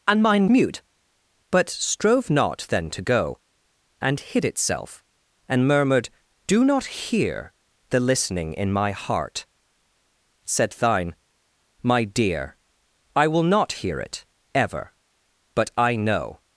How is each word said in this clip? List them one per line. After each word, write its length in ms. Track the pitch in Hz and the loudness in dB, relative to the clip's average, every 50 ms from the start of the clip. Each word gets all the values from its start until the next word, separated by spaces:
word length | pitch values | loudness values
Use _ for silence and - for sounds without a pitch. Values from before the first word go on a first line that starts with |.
| _ | _
And 160 | 202 208 214 220 | 2 2 4 4
mine 240 | 226 208 202 196 190 | 4 4 4 4 4
mute; 320 | 240 262 151 85 - - _ _ _ _ _ _ _ _ _ _ _ _ _ _ | 4 4 4 2 -2 -10 _ _ _ _ _ _ _ _ _ _ _ _ _ _
but 200 | - 185 175 - | 0 0 0 0
strove 600 | - - - - - _ - 208 240 269 247 - | -4 -8 -6 -6 -4 _ 2 2 2 2 2 0
not 360 | 151 143 117 87 69 - - - | 2 2 2 0 -2 -8 -6 -2
then 220 | - 95 82 78 | -2 -2 -2 -4
to 100 | - - | -8 -8
go; 400 | 92 123 127 110 87 71 60 _ _ _ _ _ _ _ _ _ _ _ _ _ | -2 0 0 0 0 -2 -6 _ _ _ _ _ _ _ _ _ _ _ _ _
And 180 | 127 131 143 139 | -2 -2 -2 -2
hid 240 | - - - 247 170 | -6 -4 -4 -2 -2
itself, 580 | 113 - - - - 90 65 - - - - _ _ _ _ _ _ _ _ _ - | -2 -2 -2 -4 -4 -4 -4 -6 -14 -18 -20 _ _ _ _ _ _ _ _ _ -2
and 180 | 131 127 127 | 0 2 4
murmured, 440 | 139 143 143 143 135 135 127 110 - _ _ _ _ _ _ _ | 4 4 2 2 2 2 0 0 -2 _ _ _ _ _ _ _
'Do 160 | - 185 226 | 0 2 4
not 460 | 262 269 285 269 - - - - - - | 4 4 2 0 -2 -6 -12 -12 -6 -2
hear 460 | - 214 135 90 62 52 - - _ _ _ _ _ _ _ _ | 0 0 0 0 -2 -6 -10 -14 _ _ _ _ _ _ _ _
The 120 | - 127 | 0 0
listening 520 | 123 127 131 - - - 95 90 82 80 | 2 2 2 0 0 -2 -4 -4 -4 -4
in 180 | - - 101 98 | -4 -2 -2 0
my 220 | 98 101 104 101 | 0 0 0 -2
heart!' 540 | 98 - - - 117 90 71 - _ - - _ _ _ _ _ _ _ _ _ _ _ _ _ _ _ _ _ _ _ _ | -4 -6 -6 -4 -2 -2 -4 -6 _ -14 -14 _ _ _ _ _ _ _ _ _ _ _ _ _ _ _ _ _ _ _ _
Said 280 | - - - 120 107 | -6 0 0 0 -2
thine, 440 | - - 120 117 110 95 90 87 - _ _ _ _ _ _ _ _ _ _ _ _ _ | 0 -2 0 0 2 0 -2 -4 -8 _ _ _ _ _ _ _ _ _ _ _ _ _
'My 220 | - 123 123 123 113 | 0 0 2 2 0
Dear, 540 | 101 - - 113 95 85 73 67 69 - _ _ _ _ _ _ _ _ _ _ _ _ | -2 -2 0 0 0 0 -4 -6 -10 -14 _ _ _ _ _ _ _ _ _ _ _ _
I 120 | 143 147 156 | 0 2 2
will 160 | 156 170 165 | 2 2 2
not 360 | 170 196 214 - - - - | 2 2 2 0 -2 -6 -6
hear 180 | - 95 78 65 | -6 -4 -4 -4
it, 280 | - - - - - _ _ _ _ _ _ | -8 -10 -12 -18 -18 _ _ _ _ _ _
ever. 380 | 139 117 95 - - - - _ _ _ _ _ _ _ _ _ _ _ _ _ | 0 0 0 -4 -10 -12 -12 _ _ _ _ _ _ _ _ _ _ _ _ _
But 160 | 117 113 - _ - | -2 -2 -2 _ 0
I 180 | 120 120 120 | 0 2 2
know.' 460 | 110 104 110 104 87 64 55 - _ _ _ _ | 0 0 0 0 -2 -2 -6 -12 _ _ _ _